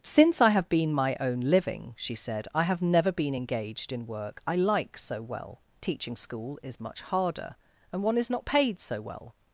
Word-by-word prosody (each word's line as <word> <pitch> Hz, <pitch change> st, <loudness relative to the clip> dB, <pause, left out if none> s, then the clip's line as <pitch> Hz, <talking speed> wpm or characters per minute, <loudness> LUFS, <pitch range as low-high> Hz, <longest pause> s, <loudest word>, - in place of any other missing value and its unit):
"Since 315 Hz, -1 st, +7 dB
I 230 Hz, -, +10 dB
have 195 Hz, -5 st, +2 dB
been 160 Hz, -3 st, +1 dB
my 135 Hz, -1 st, +1 dB
own 125 Hz, -2 st, -2 dB
living," 145 Hz, -3 st, +1 dB
she 115 Hz, -, -5 dB
said, 110 Hz, -1 st, 0 dB
"I 160 Hz, -, +4 dB
have 185 Hz, +1 st, -1 dB
never 175 Hz, +1 st, +4 dB
been 155 Hz, -7 st, -2 dB
engaged 120 Hz, -2 st, -5 dB
in 120 Hz, -2 st, -6 dB
work 105 Hz, -2 st, -9 dB
I 165 Hz, -, -1 dB
like 200 Hz, +3 st, +1 dB
so -, -, 0 dB
well. 115 Hz, +2 st, -10 dB, 0.2 s
Teaching 120 Hz, 0 st, -4 dB
school 120 Hz, +6 st, -2 dB
is 130 Hz, -3 st, -4 dB
much 110 Hz, 0 st, -9 dB
harder, 185 Hz, -3 st, -3 dB, 0.4 s
and 185 Hz, +2 st, -4 dB
one 220 Hz, +3 st, +1 dB
is 240 Hz, 0 st, +1 dB
not 245 Hz, -, -3 dB
paid 270 Hz, -9 st, +2 dB
so 105 Hz, -, 0 dB
well." 115 Hz, +2 st, -13 dB
145 Hz, 200 wpm, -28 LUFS, 120-185 Hz, 0.4 s, I